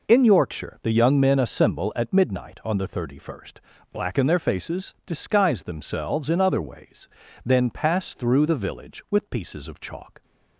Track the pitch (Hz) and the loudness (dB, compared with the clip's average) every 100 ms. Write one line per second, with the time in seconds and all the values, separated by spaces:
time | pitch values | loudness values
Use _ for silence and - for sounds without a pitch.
0 | - 254 240 190 135 - - - 117 113 | 4 6 8 6 4 -4 -12 -6 0 4
1 | 120 143 135 139 123 - 147 76 98 - | 4 4 4 2 0 2 2 2 -4 -2
2 | 120 185 160 95 - - 113 101 95 95 | 0 2 2 -2 -10 -12 -4 -2 -2 -4
3 | 82 71 - - - - _ _ _ - | -6 -10 -14 -14 -18 -20 _ _ _ -8
4 | 90 110 131 170 - 95 - 180 - _ | -4 0 0 0 0 -2 -4 -8 -8 _
5 | - 156 - 208 185 107 - 82 - 82 | -10 -10 0 2 2 0 -6 -10 -6 -6
6 | 76 143 135 170 190 123 71 - - - | -4 -4 -2 0 2 0 -4 -12 -20 -20
7 | - _ - - 117 127 123 - 156 180 | -20 _ -20 -14 0 2 0 0 -2 -2
8 | - - 120 131 151 143 95 65 65 - | -6 -4 0 2 2 0 -2 -6 -14 -20
9 | _ 208 _ 117 87 78 73 76 - - | _ -2 _ -8 -6 -10 -12 -12 -12 -14
10 | - - _ _ _ | -16 -20 _ _ _